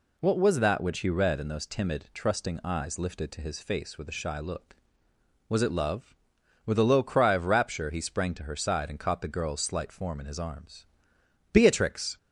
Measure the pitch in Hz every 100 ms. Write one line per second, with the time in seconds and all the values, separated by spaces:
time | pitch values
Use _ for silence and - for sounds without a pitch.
0 | _ _ 175 190 196 160 107 98 90 82
1 | 92 85 95 71 73 76 - - 92 73
2 | - - 113 - 95 82 87 85 73 -
3 | 87 - 76 - 76 73 - 90 - -
4 | 76 - 87 76 80 82 _ - _ _
5 | _ _ _ _ _ 110 117 85 73 101
6 | _ _ _ _ _ _ - 107 113 135
7 | 127 139 117 95 87 110 123 - 76 82
8 | - - 92 82 73 76 - 87 76 73
9 | - 87 82 87 80 73 - 87 76 -
10 | 92 73 71 76 82 71 73 - _ _
11 | _ _ _ _ _ 220 226 - 92 -
12 | - - _